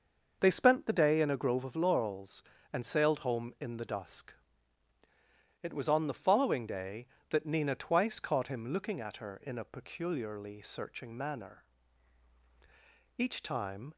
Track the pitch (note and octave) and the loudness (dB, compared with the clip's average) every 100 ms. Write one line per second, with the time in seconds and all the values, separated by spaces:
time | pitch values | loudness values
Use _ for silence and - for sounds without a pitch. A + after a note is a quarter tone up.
0 | _ _ _ _ F#3+ - B3 B3+ - F3 | _ _ _ _ 4 6 6 6 2 4
1 | D3+ D#3 D3 C#3 C3+ B2+ B2+ D#3 F3+ D3+ | 6 6 2 2 2 0 -2 0 2 2
2 | A2 G2 G2 - _ - _ C3 A#2 D3+ | 0 -6 -12 -18 _ -20 _ -6 0 4
3 | D3+ D3+ B2+ A#2+ A#2 - C3 A#2 A2+ G#2 | 4 2 0 -2 -2 -8 -8 -6 -4 -4
4 | F#2 - - - _ _ _ _ _ _ | -4 -10 -10 -20 _ _ _ _ _ _
5 | _ _ _ _ _ _ E3+ D3+ C3+ D#3 | _ _ _ _ _ _ -8 -4 2 2
6 | D#3 B2+ - A3 C4 C3+ A2 G2 F#2+ G#2+ | 2 0 4 4 4 0 -2 -4 -4 -8
7 | B2 _ _ D3+ D#3 D#3 C#3+ B2+ - E3+ | -12 _ _ 0 2 0 0 -2 2 2
8 | A3 - - C#3+ B2 B2+ A2+ F3+ - E3+ | 4 -2 -2 -2 0 -6 -4 -4 -4 -6
9 | G#2+ - G#2+ G2 C#3 A#2+ A2 - - - | -6 -8 -10 -8 -8 -8 -8 -12 -14 -8
10 | E3+ D#3 A2 G#2 G#2 G#2 - - A2+ - | -4 -2 -4 -6 -10 -12 -10 -8 -8 -8
11 | A#2+ A#2 C#3+ C3+ F#2+ - _ _ _ _ | -12 -8 -6 -6 -10 -16 _ _ _ _
12 | _ _ _ _ _ _ - - - _ | _ _ _ _ _ _ -20 -20 -20 _
13 | _ - B3 - - C3 G2+ G2 C3+ | _ -6 -4 -4 -4 -4 -4 -6 -12